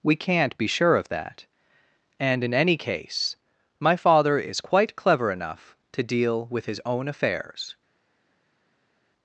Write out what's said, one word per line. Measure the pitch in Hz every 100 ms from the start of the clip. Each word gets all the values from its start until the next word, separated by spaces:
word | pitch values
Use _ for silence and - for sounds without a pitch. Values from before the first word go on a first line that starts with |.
'We | 156
can't | 156 - 175 135 -
be | 107
sure | - 170
of | 123 -
that; | 82 80 - - _ _ _ _ _ _ _
and | 135 127
in | 120
any | 123 175 165
case, | - 87 - - - - _ _ _ _
my | 151
father | 175 180 156 147 143
is | 80 95
quite | - 185 214 -
clever | 196 147 113
enough | 92 82 78 - _ _
to | -
deal | 117 120 120 113 117
with | 120 -
his | 107 123
own | 123 139
affairs. | 147 123 87 - - - - _ _ _ _ _ _ _ _ _ _ _ _ _ _